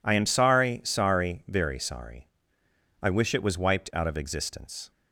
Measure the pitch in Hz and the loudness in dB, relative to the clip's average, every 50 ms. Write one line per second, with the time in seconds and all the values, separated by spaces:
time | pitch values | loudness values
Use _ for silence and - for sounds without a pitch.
0 | - 104 107 104 104 - - - 127 131 131 127 127 123 120 - - - - - | 2 2 2 2 2 2 2 4 4 6 6 4 4 2 -2 -6 -6 -4 0 2
1 | 101 98 95 90 90 87 87 - - - 90 95 85 71 67 64 - - 67 62 | 2 4 4 2 2 0 -4 -8 -10 -2 0 0 0 0 -2 -6 -8 -8 -8 -10
2 | 60 58 58 62 - _ _ _ _ _ _ _ _ _ _ _ _ _ _ _ | -12 -14 -16 -18 -20 _ _ _ _ _ _ _ _ _ _ _ _ _ _ _
3 | - 101 92 107 117 - - 131 98 104 87 90 92 95 95 92 - - - 85 | -2 0 2 2 2 2 0 0 0 -2 -2 0 2 2 2 0 -2 -6 -4 -2
4 | 82 80 73 76 71 71 - 73 - - - - - - - - - - _ _ | -2 -2 -2 -4 -6 -6 -6 -6 -6 -6 -8 -12 -14 -14 -14 -14 -14 -16 _ _
5 | _ _ | _ _